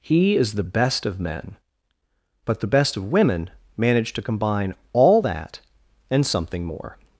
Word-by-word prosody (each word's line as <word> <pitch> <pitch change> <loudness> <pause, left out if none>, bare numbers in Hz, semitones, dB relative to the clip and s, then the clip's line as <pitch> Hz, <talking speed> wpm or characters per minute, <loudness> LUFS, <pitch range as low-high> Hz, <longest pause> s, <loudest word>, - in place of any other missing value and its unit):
He 180 +6 +3
is 115 - +1
the 100 -1 -2
best 115 +8 0
of 100 -3 -5
men, 85 -3 -8 0.9
but - - -3
the - - -3
best 140 -1 +2
of 100 0 -7
women 85 0 +2 0.3
manage 115 0 +1
to - - -5
combine 105 -4 -2 0.2
all 185 - +7
that - - -6 0.5
and 135 +2 +2
something 85 -4 -3
more. 80 -3 -11
110 Hz, 160 wpm, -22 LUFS, 90-130 Hz, 0.9 s, all